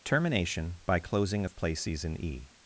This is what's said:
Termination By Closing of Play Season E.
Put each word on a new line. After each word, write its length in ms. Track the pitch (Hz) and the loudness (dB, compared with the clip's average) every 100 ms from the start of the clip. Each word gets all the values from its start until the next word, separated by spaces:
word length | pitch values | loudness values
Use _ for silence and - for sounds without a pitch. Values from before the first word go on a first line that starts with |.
Termination 720 | - 143 170 117 87 - 82 87 | 2 2 4 2 0 -2 -4 -4
By 140 | - 90 | 0 0
Closing 460 | - 104 101 104 | 2 2 2 2
of 140 | 92 | -2
Play 180 | - 85 | -2 -2
Season 440 | 80 - 78 82 80 | 0 -2 -2 -4 -4
E. 300 | 85 65 65 - | -4 -6 -10 -20